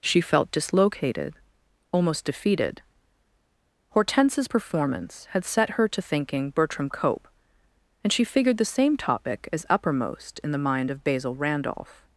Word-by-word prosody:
She 175 - +5
felt 170 - +2
dislocated, 190 +6 +1 0.6
almost 175 -3 +1
defeated. 195 +7 -1 1.1
Hortense's 270 +5 +3
performance 170 - -2
had 185 -1 -1
set 220 -1 +2
her 220 0 +2
to 195 - -3
thinking 140 -4 -3
Bertram 145 -2 0
Cope, - - -2 0.8
and 210 - +3
she 240 - +4
figured 255 0 +3
the 225 - +3
same 270 +6 +3
topic - - -3
as 165 +1 -4
uppermost 145 - -1
in 150 - -2
the 140 - -1
mind 135 -1 0
of 140 0 -7
Basil 130 -3 -1
Randolph. 145 +1 -4
165 Hz, 140 wpm, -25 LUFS, 140-215 Hz, 1.1 s, She